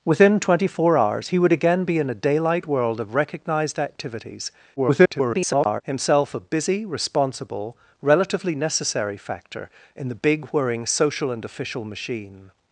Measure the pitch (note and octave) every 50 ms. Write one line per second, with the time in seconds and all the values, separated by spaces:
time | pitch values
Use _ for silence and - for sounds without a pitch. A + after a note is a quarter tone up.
0 | _ E3 D#3 - G3 G3+ G#3+ G3 - - F3 D#3 F#3+ F3+ - - D#3+ E3+ E3 C#3
1 | A2+ G#2 G#2+ A2+ A2 - F3+ F3+ F3 E3+ E3+ C#3+ E3 E3+ F3 F#3 F#3 F3 E3+ D#3+
2 | D3 C3 A#2+ G2+ - C#3+ C#3+ D#3 E3 D#3+ E3+ F3 E3 D3+ C#3+ C3 A#2+ A#2 A2+ A2
3 | A2+ G2+ A2 C#3 D3 - - D3+ _ - D#3+ D#3 D#3 D3 - - D3 C#3 _ -
4 | - C3+ A2+ A2+ - G#2 G#2 G#2+ - - _ _ - _ _ C#3 C3 B2 C#3 -
5 | F3+ - - - C3+ A#2+ A2+ - A2 - B2+ C#3 - G#2 G#2+ G#2+ _ - C3+ B2+
6 | - - D3 D3 C#3+ - - A#2+ F2+ _ D#3 D#3+ D3 - F#3 G3+ A3+ G3+ D3+ B2
7 | - - - D3+ C#3 C3+ C3 - B2 G2 A2 G#2 G#2 A2+ A#2+ _ _ _ _ _
8 | - C#3 D3 E3+ F#3+ - - F3+ - F#3 D#3+ C3+ D3 D#3 - - D3 - - B2+
9 | G#2+ G#2 G2+ G2 - - G#2 F2+ _ _ - - G2+ - _ - - _ _ -
10 | C3+ B2+ B2 G2 - D3+ D3+ D#3 C#3+ B2 - D3+ C3+ B2 A#2 A2+ A#2 - - -
11 | D3+ D3 - - D#3 C3+ A#2+ A2+ G#2+ G#2+ - - C3 - - C3+ A2 G#2+ G#2 -
12 | - - B2+ A2 G#2 G2 G2 G2 F#2+ F#2+ _ _ _ _